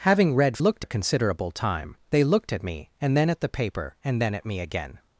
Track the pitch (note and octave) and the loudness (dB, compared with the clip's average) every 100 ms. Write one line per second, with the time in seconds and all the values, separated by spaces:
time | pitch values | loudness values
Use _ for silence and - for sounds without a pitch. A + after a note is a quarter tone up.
0 | F#3+ G3 F3 B2+ C#3 A2+ F3+ - - G#2+ | 4 4 4 4 2 2 0 0 -6 -4
1 | - C3+ A2 E2+ F2+ - A2 E2 D#2 - | -2 0 0 0 -4 -4 -4 -2 -6 -16
2 | _ D3+ C#3+ G#3+ - G#2 G2 D#2+ - _ | _ 2 4 2 0 -6 -4 -8 -12 _
3 | C#3+ C#3+ D#3+ E3 - - A2 - D2 _ | 0 2 2 0 -4 -4 -4 -4 -8 _
4 | C#3 A#2+ A2+ G2+ A2 G2 E2+ F#2 C#2+ - | -4 -2 -2 -2 -6 -6 -6 -6 -8 -16
5 | _ | _